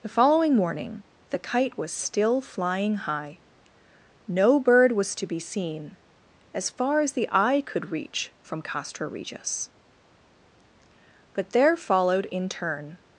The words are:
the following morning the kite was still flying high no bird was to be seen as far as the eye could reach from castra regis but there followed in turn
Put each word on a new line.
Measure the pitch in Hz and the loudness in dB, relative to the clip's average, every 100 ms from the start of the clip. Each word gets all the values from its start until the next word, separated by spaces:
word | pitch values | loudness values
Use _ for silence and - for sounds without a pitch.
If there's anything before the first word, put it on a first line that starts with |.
the | 214 | -2
following | - 262 320 320 | 4 6 6 4
morning | 247 175 156 - - - _ _ | 4 2 -2 -8 -12 -16 _ _
the | - | -8
kite | - 247 262 - | -2 0 0 -2
was | 160 | -8
still | - - 208 214 262 | -6 -4 0 2 0
flying | 262 - 180 185 208 | -4 -4 -2 -2 -2
high | 208 175 151 147 160 _ _ _ _ _ _ _ _ - | -2 -4 -6 -6 -14 _ _ _ _ _ _ _ _ -4
no | 180 208 285 | 4 6 6
bird | 254 247 254 | 6 6 6
was | 214 196 - | 4 -2 -4
to | 180 | -6
be | 165 | -6
seen | - 208 170 156 151 - _ _ _ _ _ | -6 -4 -4 -6 -12 -18 _ _ _ _ _
as | - 190 | -8 -8
far | - 262 302 | -4 0 2
as | 294 | 0
the | - - | -2 0
eye | 190 220 277 277 | 2 4 2 0
could | - 151 | -6 -4
reach | 160 - - - _ | -8 -6 -10 -10 _
from | - 160 | -10 -10
castra | - 147 - - 151 | -6 -8 -8 -10 -8
regis | - - - - - - _ _ _ _ _ _ _ _ _ _ _ _ _ _ _ _ | -8 -10 -10 -8 -8 -10 _ _ _ _ _ _ _ _ _ _ _ _ _ _ _ _
but | - 190 | -8 0
there | 247 294 330 | 4 4 2
followed | - 190 180 185 196 | 2 2 4 0 -2
in | 185 185 | -4 -6
turn | - 170 147 147 175 _ | -6 -6 -6 -10 -16 _